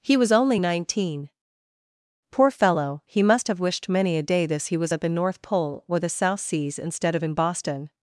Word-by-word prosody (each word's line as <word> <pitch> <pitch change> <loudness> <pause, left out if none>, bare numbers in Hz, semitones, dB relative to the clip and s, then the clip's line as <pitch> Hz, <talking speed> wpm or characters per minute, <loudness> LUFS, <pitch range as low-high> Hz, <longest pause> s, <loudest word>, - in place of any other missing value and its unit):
He 275 -1 +4
was 240 -3 +3
only 235 +1 +5
nineteen! 170 -4 -2 1.0
Poor 270 +1 +5
fellow, 150 - +1
he 205 - 0
must 220 +5 +4
have 215 -5 -2
wished 180 +1 -2
many 185 -3 +1
a 155 - -2
day 175 +2 +1
this 155 -2 -3
he 170 - -1
was 165 +1 -1
at 160 - -2
the 170 - -1
North 180 +2 -2
Pole 165 -9 -3
or 175 -1 0
the 175 0 -3
South 190 +4 0
Seas 150 -5 -4
instead 170 0 -3
of 165 - -2
in 155 -1 -2
Boston. 150 -3 -3
175 Hz, 205 wpm, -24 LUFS, 160-195 Hz, 1.0 s, only